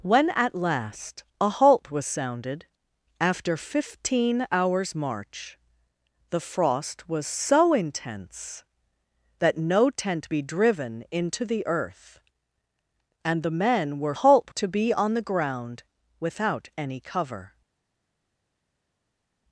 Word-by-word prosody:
When 255 - +5
at 245 - +1
last 150 -12 -4 0.2
a 205 - +3
halt 270 - +6
was 145 -2 -3
sounded, 130 +5 -5 0.5
after 175 0 +1
fifteen 250 - -1
hours' 185 0 +1
march, 130 - -7 0.7
the 170 - 0
frost 155 -3 -2
was 160 -3 -4
so 320 +3 +4
intense 125 - -6 0.7
that 160 - +2
no 195 +11 +4
tent 180 - -4
be 155 -2 -2
driven 140 - 0
into 175 +8 -3
the 225 -2 -3
earth, 165 0 -5 1.0
and 165 0 0
the 170 - -1
men 170 -5 +1
were 145 0 -2
halt 270 - +6
to 205 - -1
be 210 +4 +1
on 215 +2 +1
the 235 - 0
ground 135 - -4 0.4
without 195 +4 -3
any 130 -4 -7
cover. 115 - -6
170 Hz, 115 wpm, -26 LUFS, 145-220 Hz, 1.0 s, halt